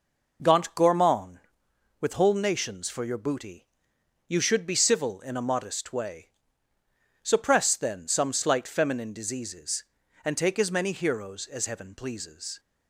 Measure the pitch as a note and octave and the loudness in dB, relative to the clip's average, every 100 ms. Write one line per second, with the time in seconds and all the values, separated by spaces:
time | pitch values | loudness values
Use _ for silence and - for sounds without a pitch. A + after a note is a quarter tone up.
0 | _ _ _ _ D3 E3 - - E3+ F3 | _ _ _ _ 4 4 2 4 4 6
1 | F3 B2 F#2 F2 _ _ _ _ _ _ | 4 4 -2 -20 _ _ _ _ _ _
2 | D3 - F#3+ G3+ G3+ F3 - F#2+ F2+ - | -4 4 4 4 0 -2 -4 -8 -10 -6
3 | A#2+ A#2+ B2+ C#3 G#2+ F2 _ _ _ _ | -6 -4 -2 -4 -8 -16 _ _ _ _
4 | _ _ _ E3+ - A3+ E3+ F3+ - G#3+ | _ _ _ 0 2 0 0 0 2 2
5 | C3+ F#2 C3 B2+ B2 B2+ G#2 - - B2 | 0 -6 -8 -4 0 -2 -2 -10 -6 -6
6 | G#2+ E2 - _ _ _ _ _ _ _ | -6 -10 -20 _ _ _ _ _ _ _
7 | _ _ - A3+ B3+ C4 - - B2+ F#2+ | _ _ 0 0 6 4 4 0 -2 -4
8 | E2 - C#3 - D#3 C3 - - D3 B2+ | -2 0 0 0 2 2 0 0 0 0
9 | A2+ G#2+ G#2+ C3 G#2+ F2+ D2+ - _ _ | -4 -8 -8 -6 -8 -12 -8 -8 _ _
10 | _ _ D3+ D3 F3 F#3+ G3 F3+ G3 F#3 | _ _ -6 0 0 2 0 0 -2 0
11 | E3+ A#2 G2 G2 - C3+ A2+ A2+ F#2+ G2 | 0 -2 -6 -12 -12 -6 -6 -6 -10 -10
12 | B2+ A2 E2+ D#2 - - _ _ | -10 -8 -12 -12 -14 -14 _ _